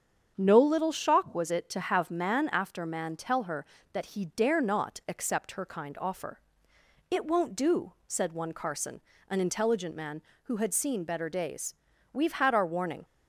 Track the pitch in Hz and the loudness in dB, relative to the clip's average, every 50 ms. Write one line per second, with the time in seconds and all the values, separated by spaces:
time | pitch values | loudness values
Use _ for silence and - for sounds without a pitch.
0 | _ _ _ _ _ _ _ - 190 190 202 226 277 294 311 320 320 320 294 - | _ _ _ _ _ _ _ 0 6 10 10 10 10 8 4 2 2 0 -2 0
1 | - 311 302 349 370 - - 170 170 160 170 175 - _ - 190 170 - 202 185 | 2 4 4 4 4 0 -4 -4 -2 -2 -2 -4 -4 _ -8 -6 -2 2 2 2
2 | 160 - 170 170 175 190 220 269 311 294 - 175 196 - - 185 170 165 160 160 | 2 0 -4 -2 0 0 0 0 0 -2 -2 -4 -6 -6 -8 -8 -6 -6 -6 -6
3 | 160 160 160 - - - 254 262 220 175 160 143 147 - - - _ _ _ 196 | -6 -8 -8 -10 -2 -2 -2 -2 0 -4 -6 -8 -8 -12 -20 -20 _ _ _ -8
4 | - - - 208 196 156 _ - 220 269 320 339 269 196 208 196 - - _ - | -8 -6 -8 -8 -8 -6 _ 0 2 2 2 2 2 2 0 0 -2 -4 _ -12
5 | _ - 180 - - - 196 160 - - - - 185 _ - 170 147 143 143 - | _ -10 -8 -6 -4 -2 -2 -2 -4 -6 -10 -10 -10 _ -8 -10 -10 -10 -10 -6
6 | 165 185 185 - - - - - _ _ _ _ _ _ _ _ _ _ _ _ | -6 -6 -6 -6 -10 -12 -12 -14 _ _ _ _ _ _ _ _ _ _ _ _
7 | _ _ 359 370 - 311 330 349 339 247 202 - 262 320 349 - - 180 - _ | _ _ -2 -2 0 2 2 2 2 0 -2 0 2 2 2 2 0 -6 -16 _
8 | _ _ - - 190 170 165 165 165 165 160 - - 160 143 - - 139 123 - | _ _ -2 -2 -2 -2 -2 -6 -6 -6 -6 -6 -6 -4 -4 -4 -6 -8 -8 -14
9 | _ _ _ _ _ _ 196 190 185 175 - - 214 226 233 190 180 165 - 160 | _ _ _ _ _ _ 0 2 2 2 2 2 2 2 2 2 0 -6 -6 -6
10 | 156 147 151 160 _ - _ _ _ - 247 196 226 202 - - - 285 262 202 | -8 -8 -8 -10 _ -16 _ _ _ -6 -2 -2 -2 0 0 -2 0 0 -2 -2
11 | 165 165 170 160 165 160 160 180 170 139 - - - - - _ _ _ _ _ | -2 -4 -4 -4 -4 -4 -2 -4 -4 -4 -6 -8 -10 -10 -10 _ _ _ _ _
12 | _ _ - 240 311 330 - - 277 269 240 214 190 160 165 175 180 170 143 - | _ _ -2 0 0 0 2 2 2 4 4 4 2 2 0 -2 -2 -2 -4 -8
13 | - _ _ _ _ | -10 _ _ _ _